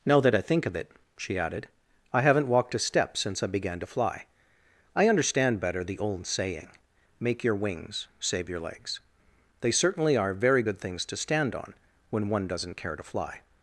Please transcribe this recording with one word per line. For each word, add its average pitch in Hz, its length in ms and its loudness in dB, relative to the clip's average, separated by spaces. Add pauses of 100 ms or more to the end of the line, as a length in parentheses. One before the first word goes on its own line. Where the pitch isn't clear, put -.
Now 143 180 6
that 127 120 6
I 101 80 4
think 160 240 0
of 92 100 -4
it," - 180 -8 (220)
she - 220 -4
added, 82 300 -4 (440)
"I 123 100 4
haven't 139 260 4
walked 123 260 2
a 120 60 -2
step - 360 0
since 98 280 -4
I 107 40 -2
began 95 340 -2
to 87 60 -8
fly. - 380 -4 (720)
I 196 120 6
understand 131 520 4
better 90 240 -2
the 92 160 -6
old 101 260 -2
saying, 92 440 -4 (500)
'Make 120 240 -2
your 117 100 2
wings 98 540 -4 (120)
save 90 300 -4
your 87 100 -6
legs.' - 400 -10 (600)
They 120 120 2
certainly 156 460 2
are 95 160 2
very 123 300 4
good 107 180 -2
things 90 280 -8
to 101 100 -8
stand 151 360 -2
on - 220 -10 (360)
when 104 180 -2
one 101 180 0
doesn't 87 300 -6
care 80 180 -6
to - 80 -12
fly." 85 380 -6 (220)